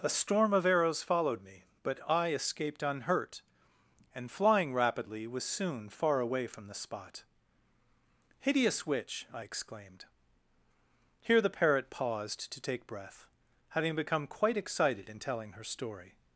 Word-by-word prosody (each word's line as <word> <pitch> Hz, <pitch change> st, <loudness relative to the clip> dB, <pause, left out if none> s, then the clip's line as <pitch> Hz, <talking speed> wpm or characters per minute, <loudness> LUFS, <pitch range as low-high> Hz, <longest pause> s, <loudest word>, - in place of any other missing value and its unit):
A -, -, +2 dB
storm 215 Hz, +1 st, +4 dB
of 195 Hz, -2 st, +4 dB
arrows 170 Hz, -3 st, +4 dB
followed 165 Hz, -, +1 dB
me, 95 Hz, -1 st, -21 dB, 0.2 s
but 135 Hz, -, -3 dB
I 170 Hz, +1 st, +3 dB
escaped 150 Hz, 0 st, -2 dB
unhurt, 140 Hz, -4 st, -1 dB, 0.7 s
and 125 Hz, -2 st, -9 dB
flying 195 Hz, -8 st, +4 dB
rapidly, 115 Hz, -3 st, 0 dB
was 125 Hz, +2 st, -5 dB
soon 145 Hz, -, -3 dB
far 145 Hz, +5 st, +1 dB
away 125 Hz, 0 st, -1 dB
from 110 Hz, -2 st, -15 dB
the 100 Hz, -, -14 dB
spot." -, -, -9 dB, 1.2 s
"'Hideous 260 Hz, -, +2 dB
witch!' 145 Hz, -, -3 dB
I -, -, -9 dB
exclaimed." 100 Hz, -4 st, -9 dB, 1.1 s
Here 230 Hz, 0 st, +6 dB
the 200 Hz, -3 st, 0 dB
parrot 145 Hz, -6 st, +4 dB
paused 110 Hz, -5 st, -4 dB
to -, -, -8 dB
take -, -, -5 dB
breath, -, -, -13 dB, 0.4 s
having 160 Hz, 0 st, 0 dB
become 155 Hz, -1 st, -1 dB
quite 215 Hz, -, +1 dB
excited 145 Hz, -, 0 dB
in 110 Hz, 0 st, -13 dB
telling 110 Hz, -1 st, -6 dB
her 110 Hz, -, -16 dB
story. 100 Hz, -4 st, -8 dB
140 Hz, 145 wpm, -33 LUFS, 110-175 Hz, 1.2 s, Here